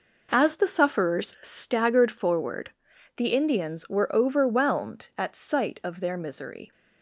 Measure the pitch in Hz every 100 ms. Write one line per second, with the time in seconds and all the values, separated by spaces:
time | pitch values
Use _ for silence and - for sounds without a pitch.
0 | _ _ _ 240 302 - 392 - - -
1 | 175 175 202 - - - - 226 233 247
2 | 240 - 180 170 123 - - _ _ _
3 | - - 240 247 311 226 160 165 - 196
4 | 208 220 262 285 262 226 277 170 104 -
5 | - - 190 - - 294 202 - 180 175
6 | 175 180 165 - 131 - - _ _ _